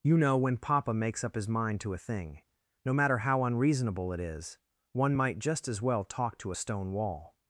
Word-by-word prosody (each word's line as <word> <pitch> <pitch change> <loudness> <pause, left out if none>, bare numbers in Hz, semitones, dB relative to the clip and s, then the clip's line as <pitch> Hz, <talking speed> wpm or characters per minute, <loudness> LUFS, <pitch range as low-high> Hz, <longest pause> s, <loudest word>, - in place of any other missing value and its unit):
You 155 +3 +6
know 140 -4 +6
when 130 -1 +3
papa 140 -1 +1
makes 110 +1 -1
up 120 0 -4
his 110 -2 -3
mind 110 -2 0
to 105 -4 -4
a - - -5
thing, 90 -6 -8 0.4
no 130 - +1
matter 140 -3 +4
how 130 +3 +3
unreasonable 120 -7 +1
it 90 - -5
is, 80 -1 -8 0.4
one 140 +2 +3
might 130 -5 +1
just 150 +1 -1
as 110 -4 -3
well 120 -5 +1
talk 120 +3 -4
to 95 - -7
a - - -4
stone 95 0 -4
wall. 95 -6 -5
115 Hz, 215 wpm, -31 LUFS, 100-130 Hz, 0.4 s, You